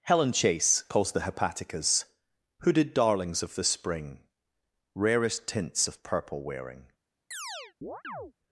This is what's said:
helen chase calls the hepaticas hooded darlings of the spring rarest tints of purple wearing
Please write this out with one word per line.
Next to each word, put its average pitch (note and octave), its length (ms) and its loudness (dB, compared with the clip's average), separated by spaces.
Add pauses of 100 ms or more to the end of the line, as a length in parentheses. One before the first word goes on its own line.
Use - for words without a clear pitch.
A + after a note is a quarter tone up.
helen D#3+ 280 4
chase - 500 4
calls - 300 0
the E2+ 100 0
hepaticas F2 840 -2 (580)
hooded D#3 320 4
darlings G2 480 2
of E2+ 100 -8
the F#2 100 -4
spring D2+ 600 -4 (720)
rarest A2+ 520 2
tints - 400 -2
of - 180 -12
purple D#2+ 360 -4
wearing C2 480 -10 (1600)